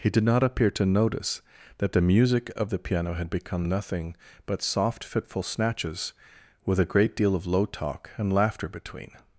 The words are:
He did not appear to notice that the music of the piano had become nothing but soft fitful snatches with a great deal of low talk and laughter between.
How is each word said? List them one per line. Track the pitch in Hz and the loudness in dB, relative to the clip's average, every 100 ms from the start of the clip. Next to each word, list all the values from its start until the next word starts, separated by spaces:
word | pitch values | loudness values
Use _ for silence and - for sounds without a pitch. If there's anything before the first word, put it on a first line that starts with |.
He | 113 | 2
did | 110 | 2
not | 110 120 | 4 2
appear | 131 - 110 | 2 2 2
to | - | 4
notice | 95 98 113 - - - _ - - - | 2 4 2 -2 -6 -10 _ -20 -20 -6
that | 98 | 0
the | 95 | 2
music | 87 101 127 120 - | 6 6 6 2 -2
of | - 104 | -6 -4
the | 92 | -4
piano | - 87 85 | -2 -2 -2
had | 85 85 | -4 -4
become | 90 - 90 87 | -4 -4 -4 -2
nothing | 95 - 87 82 - - - - | -2 -2 -6 -6 -12 -20 -18 -8
but | 101 | -6
soft | - 104 107 - | -2 0 -2 -2
fitful | - 120 - 98 | -6 -6 -4 -8
snatches | - - 113 113 82 80 - _ - - _ _ | -6 -2 -2 -2 -8 -8 -12 _ -20 -20 _ _
with | - 95 | -2 2
a | 87 | 4
great | 101 107 - | 4 2 2
deal | 104 92 | 0 0
of | 90 | 0
low | 92 104 | 0 0
talk | - 76 65 - - | -4 -8 -8 -14 -6
and | 101 | 0
laughter | 98 107 - 80 | 2 2 -2 -10
between. | - - - - - _ | -10 -14 -14 -16 -18 _